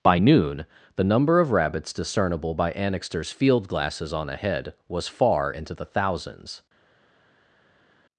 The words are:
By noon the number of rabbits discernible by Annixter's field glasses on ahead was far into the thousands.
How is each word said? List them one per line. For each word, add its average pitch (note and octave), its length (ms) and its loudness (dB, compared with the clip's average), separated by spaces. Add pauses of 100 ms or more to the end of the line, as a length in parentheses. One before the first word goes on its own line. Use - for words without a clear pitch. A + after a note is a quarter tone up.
By F2+ 140 6
noon F2 500 4 (300)
the G2 80 -2
number C#3+ 380 4
of D3+ 100 0
rabbits D#2 420 0
discernible E2+ 640 -2
by E2+ 160 0
Annixter's F#2 640 -6
field B2+ 340 2
glasses D2+ 460 -4
on D#2 160 -4
ahead C#2+ 440 -6 (140)
was E2+ 220 -6
far D#2 420 2
into D#2 240 -10
the - 160 -10
thousands. - 800 -6 (1500)